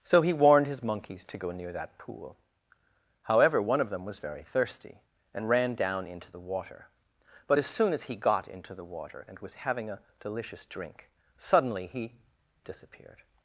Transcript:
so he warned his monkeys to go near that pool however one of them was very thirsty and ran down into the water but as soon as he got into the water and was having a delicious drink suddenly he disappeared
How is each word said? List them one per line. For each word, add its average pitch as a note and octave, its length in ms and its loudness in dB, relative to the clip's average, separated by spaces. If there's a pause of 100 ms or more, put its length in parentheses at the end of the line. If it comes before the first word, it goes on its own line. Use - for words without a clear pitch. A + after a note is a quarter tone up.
so F3 180 6
he E3+ 120 2
warned D3 340 8
his C#3 160 -8
monkeys G#2+ 420 -6
to - 120 -12
go F#2 140 -6
near F2+ 200 -8
that - 260 -8
pool - 400 -14 (840)
however B2 380 6
one A#2 200 0
of A#2 80 -2
them F#2 160 -6
was G2+ 140 -10
very D2+ 240 -10
thirsty - 600 -4 (320)
and A2 160 -6
ran B2 260 2
down F#2+ 320 -2
into F2 240 -14
the F2+ 80 -16
water F2+ 480 -8 (600)
but C#3+ 120 4
as C#3 80 0
soon G#3 280 0
as C#3+ 100 -4
he A#2+ 120 -8
got G2+ 320 2
into F#2+ 260 -14
the F2+ 100 -10
water D#2+ 440 -12
and F#2 120 -16
was G2 140 -12
having A#2+ 360 -4
a G2 100 -10 (200)
delicious G#2+ 460 -8
drink - 440 -12 (280)
suddenly A#2+ 480 2
he A#2 280 -8 (500)
disappeared - 580 -18 (240)